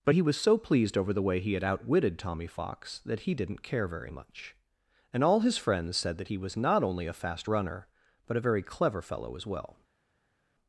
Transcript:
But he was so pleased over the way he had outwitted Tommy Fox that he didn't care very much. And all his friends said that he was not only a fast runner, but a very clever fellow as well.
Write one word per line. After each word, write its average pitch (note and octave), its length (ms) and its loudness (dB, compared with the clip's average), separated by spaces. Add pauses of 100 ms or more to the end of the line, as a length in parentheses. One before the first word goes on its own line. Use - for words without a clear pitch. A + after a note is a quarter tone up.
But D3+ 120 6
he F3 80 6
was D3+ 180 2
so A3 180 6
pleased A#2+ 400 4
over G2 160 2
the G2 100 2
way F#2 180 2
he G2+ 140 0
had F#2 80 0
outwitted F#2+ 540 0
Tommy E2+ 300 -6
Fox - 580 -10
that - 160 -4
he F#3 140 -2
didn't G2+ 280 -4
care A2 240 -2
very E2 240 -8
much. - 440 -16 (580)
And B2+ 100 2
all G3 180 6
his A#3 160 2
friends F2 400 0
said E2+ 220 -2
that F#2 100 -8
he G#2+ 100 -4
was F#2+ 200 -6
not D#3+ 260 2
only F2+ 240 0
a E2 60 -4
fast E2+ 360 -6
runner, G2 420 -2 (380)
but A#2 120 -2
a A2+ 40 0
very A2+ 200 2
clever G#2+ 400 -2
fellow A#1 340 -8
as - 100 -12
well. - 320 -8 (920)